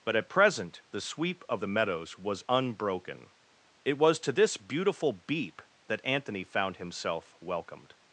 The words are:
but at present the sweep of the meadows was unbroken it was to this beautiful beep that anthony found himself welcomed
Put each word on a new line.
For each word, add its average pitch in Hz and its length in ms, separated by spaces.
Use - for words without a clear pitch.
but 113 100
at 110 140
present 139 520
the 104 100
sweep 175 460
of 107 140
the 98 80
meadows 98 500
was 95 320
unbroken 101 760
it 139 160
was 156 220
to 143 120
this 190 280
beautiful 175 540
beep 101 500
that 107 160
anthony 127 400
found 95 340
himself 87 640
welcomed 85 540